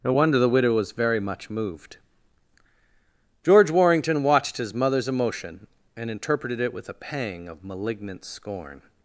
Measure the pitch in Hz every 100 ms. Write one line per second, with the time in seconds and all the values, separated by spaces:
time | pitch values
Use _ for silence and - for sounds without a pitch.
0 | 120 131 160 131 123 127 123 113 101 -
1 | 117 113 101 92 - 107 107 80 - -
2 | _ _ _ _ _ _ _ _ _ _
3 | _ _ _ _ - 208 175 165 180 165
4 | 160 151 139 147 - - 110 113 131 135
5 | 123 127 120 - 87 82 107 _ _ 113
6 | 113 107 - 143 123 120 123 113 - -
7 | - 147 113 87 87 82 95 95 107 107
8 | 101 95 - - 107 95 73 69 _ _